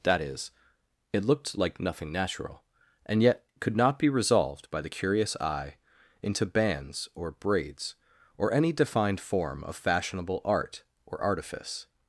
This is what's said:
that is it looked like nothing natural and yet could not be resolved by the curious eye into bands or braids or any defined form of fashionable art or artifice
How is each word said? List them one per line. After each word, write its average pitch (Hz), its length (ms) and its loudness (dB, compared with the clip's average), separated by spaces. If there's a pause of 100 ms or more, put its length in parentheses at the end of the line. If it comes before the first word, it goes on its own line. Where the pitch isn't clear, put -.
that 90 180 4
is 67 300 -8 (600)
it 101 120 0
looked 143 340 0
like 90 220 -2
nothing 85 320 -4
natural - 520 -6 (420)
and 110 160 2
yet 120 220 6 (160)
could 110 180 -2
not 131 220 4
be 151 100 4
resolved 104 640 2
by 76 100 -4
the 78 80 -8
curious 101 540 0
eye 71 360 -4 (460)
into 101 240 0
bands 82 680 -2
or 85 160 -6
braids 76 640 -2 (420)
or 107 160 0
any 160 200 2
defined 107 480 2
form 78 440 -4
of - 120 -10
fashionable 90 680 -2
art - 380 0 (240)
or - 140 -10
artifice - 680 -4 (220)